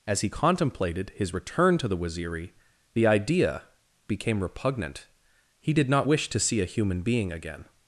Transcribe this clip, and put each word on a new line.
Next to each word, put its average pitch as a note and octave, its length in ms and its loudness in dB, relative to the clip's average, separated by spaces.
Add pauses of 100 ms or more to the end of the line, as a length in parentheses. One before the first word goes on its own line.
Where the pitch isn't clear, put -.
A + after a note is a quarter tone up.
As G#2 140 0
he G#2+ 80 0
contemplated G2 840 0
his F#2 240 -4
return E3+ 460 2
to A#2+ 100 -2
the F#2+ 80 0
Waziri E2+ 540 -6 (420)
the A2+ 140 4
idea G#2+ 560 2 (440)
became G#2 360 -2
repugnant. F#2 640 -6 (520)
He D#3 160 -2
did D3 120 4
not C3+ 220 2
wish C#3+ 240 2
to - 80 -2
see A2 220 0
a F#2 60 2
human F#2 360 0
being A2 300 0
again. D#2+ 340 -12 (220)